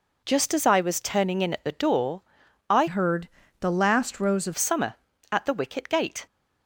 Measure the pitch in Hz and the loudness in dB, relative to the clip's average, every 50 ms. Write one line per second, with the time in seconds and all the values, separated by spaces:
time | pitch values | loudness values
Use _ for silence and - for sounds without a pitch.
0 | _ _ _ _ _ - 262 277 - - - 311 - 233 202 190 175 175 175 - | _ _ _ _ _ -2 0 0 0 0 -2 2 4 4 4 4 2 0 -4 -4
1 | - - - 202 196 185 185 190 190 175 165 - _ 151 147 _ 285 311 233 135 | -6 -2 0 0 0 0 0 0 0 -2 -2 -4 _ -8 -4 _ 0 2 2 2
2 | 123 131 160 190 _ _ _ _ _ _ _ _ _ _ 196 240 311 339 175 202 | 0 -2 -6 -8 _ _ _ _ _ _ _ _ _ _ 2 2 2 2 0 0
3 | 185 170 170 170 170 - _ - _ _ _ _ - 185 175 185 196 202 214 254 | 0 0 0 -2 -6 -10 _ -20 _ _ _ _ -4 -2 0 2 2 4 2 2
4 | 247 - - - 196 196 196 196 185 185 165 - - - 339 330 - 107 - _ | 0 -2 -6 -2 0 0 0 0 -2 -4 -4 -4 -2 -2 0 0 -2 -4 -6 _
5 | _ _ _ _ _ _ 214 208 - - 269 240 - - - 269 - - - 330 | _ _ _ _ _ _ -4 -2 -2 -2 -4 -4 -6 -6 -6 -10 -6 -2 -2 -2
6 | 247 - _ - - _ _ _ _ _ _ _ _ | -2 -2 _ -12 -16 _ _ _ _ _ _ _ _